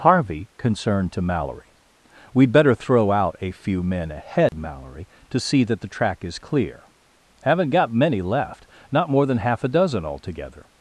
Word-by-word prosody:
Harvey 160 Hz, -, +3 dB
concerned 105 Hz, -6 st, -1 dB
to -, -, -6 dB
Mallory. 85 Hz, -5 st, -5 dB, 0.6 s
"We'd 130 Hz, -1 st, +6 dB
better 145 Hz, -2 st, +7 dB
throw 115 Hz, -2 st, +2 dB
out 100 Hz, -3 st, +1 dB
a 95 Hz, -1 st, -6 dB
few 95 Hz, -1 st, -4 dB
men 90 Hz, -3 st, -3 dB
ahead, 75 Hz, +1 st, 0 dB
Mallory, 65 Hz, -5 st, -13 dB, 0.2 s
to 130 Hz, -, -1 dB
see 135 Hz, +2 st, +3 dB
that 115 Hz, -2 st, -3 dB
the 105 Hz, -, -9 dB
track -, -, -3 dB
is -, -, -9 dB
clear." -, -, -4 dB, 0.6 s
"Haven't -, -, +2 dB
got -, -, +3 dB
many 115 Hz, -4 st, +2 dB
left, 90 Hz, +1 st, -4 dB, 0.3 s
not -, -, +2 dB
more 140 Hz, +1 st, +4 dB
than 130 Hz, -3 st, 0 dB
half 120 Hz, -1 st, -1 dB
a 135 Hz, -, 0 dB
dozen 165 Hz, -, +1 dB
altogether." 70 Hz, -3 st, -11 dB
100 Hz, 170 wpm, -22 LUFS, 90-125 Hz, 0.6 s, better